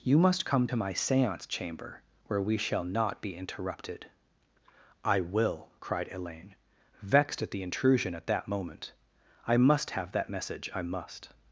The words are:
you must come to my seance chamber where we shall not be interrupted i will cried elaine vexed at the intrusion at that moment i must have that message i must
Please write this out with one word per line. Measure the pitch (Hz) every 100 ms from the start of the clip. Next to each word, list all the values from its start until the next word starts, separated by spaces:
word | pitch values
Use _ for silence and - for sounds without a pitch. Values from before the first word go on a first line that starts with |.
you | - 151
must | 185 180
come | - 131 123
to | 120
my | 98
seance | 92 - 131 120 85
chamber | - - 87 82 - - _ _ _
where | 101
we | 98 107
shall | - 98
not | 87 104 107 -
be | 101
interrupted | 85 95 - 92 - - 87 - _ _ _ _ _ _ _ - _
i | 117 101
will | 87 101 110 82 - _
cried | - 90 87
elaine | 92 90 82 95 - _ _ _ _
vexed | 98 135 147 -
at | 104
the | 101
intrusion | 90 - 131 127 98
at | 85 -
that | 101 -
moment | 101 87 78 - _ _ _ _ _
i | - 120
must | 131 147 -
have | - 90
that | 101 95
message | 98 - 82 - 98
i |
must | 87 90 - - - - _